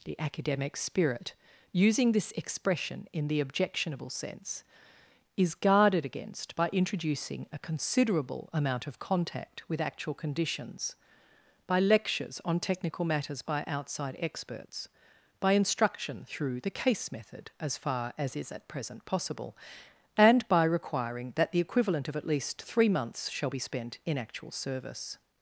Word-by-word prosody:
The - - -7
academic 145 -1 -3
spirit 150 -10 0 0.4
(using 220 +6 +6
this 215 -6 +1
expression 185 +3 -2
in 155 -4 -2
the 150 0 +1
objectionable 145 0 -1
sense) - - -6 0.7
is 180 -4 +3
guarded 195 -3 +6
against 205 +8 -8
by 170 +1 +2
introducing 180 -6 -1
a 150 - -8
considerable 160 - +1
amount 135 -6 0
of 145 - -9
contact 175 -3 -3
with 160 -1 -2
actual 155 -1 -3
conditions, 155 +2 -3 0.7
by 185 0 +4
lectures 215 +2 +3
on 170 0 +1
technical 175 -2 -2
matters 145 -4 -1
by 150 +1 -2
outside 140 -2 -4
experts, 165 -2 -6 0.5
by 190 0 +5
instruction 200 +1 +3
through 130 -4 -4
the 195 - -2
case 250 -2 +1
method 110 -1 -12
as 150 -5 -2
far 125 -5 -3
as 140 -4 -3
is 75 - -6
at - - -13
present - - -8
possible, - - -4 0.6
and 230 +2 +9
by 175 -5 +6
requiring 125 -7 -1
that 165 - +3
the 175 - +3
equivalent 175 - +2
of 150 - -5
at 150 - -4
least 150 -5 -1
three 230 -1 +4
months 130 - -1
shall 140 -3 -2
be 135 0 -5
spent 120 -2 -5
in 160 -3 0
actual 120 -4 -7
service. 130 -1 -6
160 Hz, 145 wpm, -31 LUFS, 140-190 Hz, 0.7 s, and